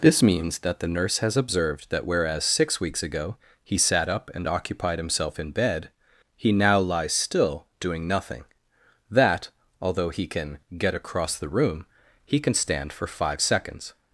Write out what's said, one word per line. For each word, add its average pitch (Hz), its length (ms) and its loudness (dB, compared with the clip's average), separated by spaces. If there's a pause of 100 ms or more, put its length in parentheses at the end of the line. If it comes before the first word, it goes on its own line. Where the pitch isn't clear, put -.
This 156 220 8
means 85 380 4
that 87 200 -4
the 87 80 -4
nurse 87 300 -2
has 113 180 0
observed 90 540 0
that - 160 -4
whereas 82 400 0
six - 340 0
weeks 80 240 -4
ago 80 320 -6 (260)
he 101 160 -2
sat 87 300 2
up - 260 -4
and 87 140 -4
occupied 85 500 -2
himself 82 400 -4
in 78 140 -6
bed, 107 380 -2 (480)
he 110 160 2
now 101 260 6
lies 87 340 0
still 82 520 0 (160)
doing 82 260 -4
nothing; 90 360 -4 (680)
that, 110 380 4 (320)
although 90 260 0
he 85 180 -4
can 73 340 -6 (180)
"get 92 160 0
across - 440 -4
the 76 120 -6
room," 92 360 0 (380)
he 147 160 0
can 131 140 2
stand 73 400 -2
for - 140 -6
five 76 340 -2
seconds. - 520 -2 (200)